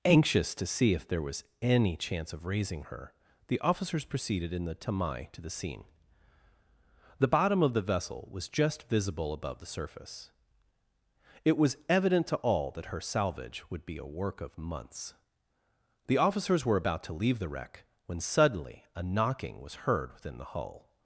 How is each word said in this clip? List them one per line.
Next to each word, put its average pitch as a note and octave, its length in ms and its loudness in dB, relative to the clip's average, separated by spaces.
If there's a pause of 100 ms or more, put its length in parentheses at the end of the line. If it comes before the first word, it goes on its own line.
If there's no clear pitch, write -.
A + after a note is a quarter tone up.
Anxious D#3 500 6
to F#2+ 100 -4
see G#2 300 4
if D2 120 -6
there F2 140 0
was C#2 220 -6 (180)
any A#2 340 4
chance D#2+ 380 -6
of D#2+ 120 -10
raising F#2 400 -2
her, B1+ 280 -12 (360)
the B2 100 0
officers E3+ 440 0
proceeded F2 480 -2
in F2 140 -2
the E2 80 -4
Tamai E2 580 -4
to - 100 -16
the E2 80 -10
scene. B1+ 340 -8 (1400)
The C3 80 4
bottom F3+ 340 4
of C3+ 140 4
the G#2+ 80 4
vessel F2+ 480 -2
was F#2+ 180 -8
just - 400 0
visible F#2+ 420 0
above C2+ 280 -6
the E2 80 -14
surface. - 640 -12 (1120)
It D#3+ 100 6
was D3 220 4 (100)
evident F3+ 400 4
to - 100 -2
all D#2+ 340 2
that E2 160 -10
her E2+ 140 -6
salvage D#2 680 -4
would E2 160 -8
be D#2 140 -8
a C2+ 60 -8
work F2 360 -6
of D2+ 160 -10
months. D#2 560 -8 (920)
The B2+ 100 4
officers F3+ 480 2
were A2 120 4
about E2 260 0
to - 100 -8
leave A2+ 240 2
the F#2+ 120 -4
wreck, C2 340 -10 (240)
when F2 120 -6
suddenly G2 680 2 (100)
a F2 80 -6
knocking F2+ 580 -2
was - 240 -16
heard C#2 280 0
within B1 260 -12
the - 160 -14
hull. - 400 -10 (100)